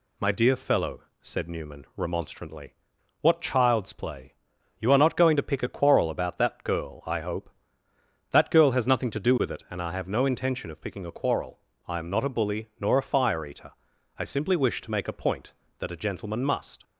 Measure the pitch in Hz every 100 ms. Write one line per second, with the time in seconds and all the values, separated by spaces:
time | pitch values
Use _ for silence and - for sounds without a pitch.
0 | _ _ 104 101 120 131 - 107 80 65
1 | _ _ - 92 85 82 76 71 71 -
2 | 87 85 82 - 80 78 69 _ _ _
3 | _ _ 160 160 - 131 123 113 - -
4 | 87 69 67 _ _ _ _ _ 113 139
5 | 156 - 170 147 - 135 120 - 143 131
6 | 82 80 90 - 120 - - 92 71 69
7 | - 82 85 90 - _ _ _ _ _
8 | _ _ _ 143 - 160 147 123 110 131
9 | 123 110 98 127 87 78 - 90 85 92
10 | 92 107 135 123 131 127 - 78 110 104
11 | 85 - 127 110 71 - _ _ - 85
12 | 87 101 135 120 104 107 110 _ 104 131
13 | - 135 123 85 73 73 73 _ _ _
14 | _ - - 139 156 175 131 - - 107
15 | 95 - 143 73 - _ _ _ 87 85
16 | 101 92 104 110 139 127 - - _